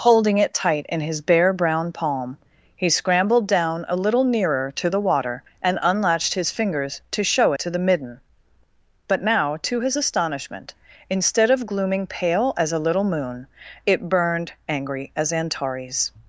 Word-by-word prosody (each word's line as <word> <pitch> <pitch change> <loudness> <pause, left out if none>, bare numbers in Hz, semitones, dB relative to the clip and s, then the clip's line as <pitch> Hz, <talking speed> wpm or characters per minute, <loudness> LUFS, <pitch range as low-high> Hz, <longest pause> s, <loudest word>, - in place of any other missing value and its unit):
Holding 220 -4 +5
it 205 - +2
tight 155 -5 0
in 165 - -2
his 155 0 -4
bare 175 +4 +5
brown 165 -2 0
palm, 140 -5 -4 0.4
he 180 - 0
scrambled 190 +7 +3
down 170 -4 0
a 180 - -1
little 210 +8 +2
nearer 180 - 0
to 175 - 0
the 195 +3 0
water, 130 -11 -1 0.2
and 180 0 +1
unlatched 175 -2 +2
his 180 -4 -1
fingers 150 -11 -3
to 210 - -1
show 235 - +4
to 175 - -4
the 175 +1 -2
Midden. 135 -9 0 0.9
But 195 -2 +1
now, 190 -9 +1
to 240 -1 -1
his 265 +2 0
astonishment, 165 - -3 0.4
instead 205 +5 +3
of 255 -3 +2
glooming 195 -1 -2
pale 185 +9 0
as 165 -1 0
a 165 - 0
little 165 +5 0
moon, 135 -9 -4 0.4
it 190 -3 +1
burned 170 -1 0 0.2
angry 140 -2 -5
as 155 +1 0
Antares. 135 -5 -2
175 Hz, 160 wpm, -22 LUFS, 150-195 Hz, 0.9 s, Holding